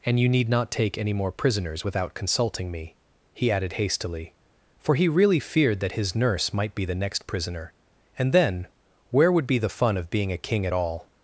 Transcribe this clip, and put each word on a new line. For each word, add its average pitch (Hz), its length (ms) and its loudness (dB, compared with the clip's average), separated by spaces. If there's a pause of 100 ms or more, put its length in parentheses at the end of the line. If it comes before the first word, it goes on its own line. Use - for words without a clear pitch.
And 123 140 2
you 123 80 4
need 123 220 2
not 120 220 0
take 110 260 -2
any 104 160 -2
more 98 180 -2
prisoners 90 540 -2
without 95 320 -4
consulting 95 560 -4
me," 82 240 -10 (380)
he 120 180 0
added 95 220 0
hastily, 85 600 -4 (460)
for 147 160 2
he 170 140 4
really 180 300 4
feared 117 420 2
that - 120 -2
his 101 220 -4
nurse 113 380 0
might 104 220 -2
be 98 100 -2
the 90 100 -2
next 98 320 -4
prisoner, 87 460 -6 (440)
and 131 160 0
then, 101 340 2 (440)
where 151 200 6
would 160 160 2
be 127 120 2
the 104 100 0
fun 107 300 0
of 87 140 -6
being 98 220 0
a 87 40 -2
king 101 300 -2
at 90 80 0
all 85 360 -4 (140)